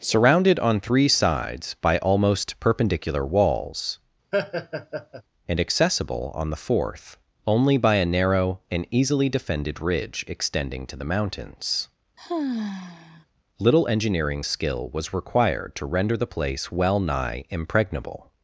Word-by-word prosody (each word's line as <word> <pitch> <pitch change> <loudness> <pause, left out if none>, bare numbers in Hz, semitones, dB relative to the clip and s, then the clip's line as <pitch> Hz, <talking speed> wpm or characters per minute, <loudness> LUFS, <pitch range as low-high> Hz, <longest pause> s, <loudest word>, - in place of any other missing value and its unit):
Surrounded 165 +12 +6
on 115 -2 +2
three 125 +7 +3
sides 100 - +2
by - - +3
almost 100 +1 +1
perpendicular 95 - 0
walls, 100 +8 0 1.5
and - - -1
accessible - - +1
on 80 -1 -4
the 75 - -7
fourth - - -3 0.3
only 130 +6 +4
by 110 -4 +4
a 95 -3 +3
narrow 95 +1 +1
and 85 -1 -3
easily 135 +3 +2
defended 75 - -4
ridge - - -2
extending 65 -1 -3
to 65 - -12
the 70 - -9
mountains, 100 +5 -3 1.7
little 120 +10 +5
engineering 85 -11 0
skill 60 -3 -3
was - - -6
required - - 0
to - - -7
render 95 +9 0
the 120 - -1
place 70 -9 -4
well 90 +3 +1
nigh 65 -6 -3
impregnable. 95 +4 -3
95 Hz, 120 wpm, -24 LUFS, 80-115 Hz, 1.7 s, Surrounded